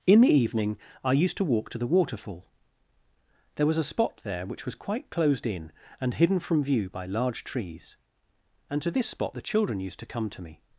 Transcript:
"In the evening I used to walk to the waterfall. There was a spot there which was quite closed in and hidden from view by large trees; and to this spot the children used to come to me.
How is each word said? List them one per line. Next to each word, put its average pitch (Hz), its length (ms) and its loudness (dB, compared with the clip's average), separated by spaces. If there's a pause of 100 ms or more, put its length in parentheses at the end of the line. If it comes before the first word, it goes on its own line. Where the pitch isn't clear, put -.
"In 214 140 10
the 254 80 8
evening 110 480 2 (260)
I 131 100 2
used - 240 2
to 196 60 0
walk 120 260 2
to - 80 -10
the 120 100 -2
waterfall. 120 580 0 (1080)
There 147 120 2
was 156 100 2
a 160 60 0
spot - 400 -2
there 92 220 -4
which 98 200 -10
was 117 100 -6
quite - 340 -8
closed 151 360 0
in 87 260 -4 (280)
and 127 140 -2
hidden 175 260 2
from 160 240 0
view 120 260 0
by 92 160 -10
large 113 380 -4
trees; 87 540 -8 (720)
and 143 120 -2
to 170 80 -2
this 175 180 0
spot - 280 -4
the 120 80 -8
children 151 380 0
used 92 200 -8
to 107 60 -10
come 113 240 -4
to - 120 -10
me. 82 200 -12 (160)